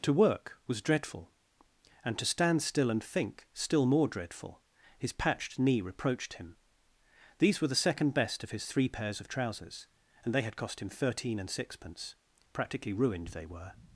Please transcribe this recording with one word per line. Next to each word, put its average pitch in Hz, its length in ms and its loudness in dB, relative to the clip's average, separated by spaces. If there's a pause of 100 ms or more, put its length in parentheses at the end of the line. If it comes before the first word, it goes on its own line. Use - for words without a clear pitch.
To 147 100 4
work 160 520 2
was 113 160 -4
dreadful 151 480 0 (720)
and 117 140 -2
to 113 80 -6
stand 170 380 2
still 135 260 2
and 110 140 2
think - 500 -4
still 147 320 2
more 139 220 6
dreadful. - 540 -8 (360)
His - 160 -4
patched - 460 0
knee 127 200 4
reproached 104 540 -2
him. 82 220 -14 (840)
These - 240 4
were 156 60 2
the 131 80 0
second 147 400 2
best 120 280 2
of - 60 -12
his 107 160 -6
three 131 240 2
pairs 107 300 -4
of - 80 -12
trousers, 110 580 -6 (400)
and 117 80 0
they 135 80 2
had 110 160 -6
cost - 220 -6
him 101 100 -6
thirteen 117 500 -2
and 92 120 -6
sixpence. - 640 -10 (360)
Practically 110 420 -4
ruined 98 360 0
they 80 160 -10
were. 85 280 -12 (220)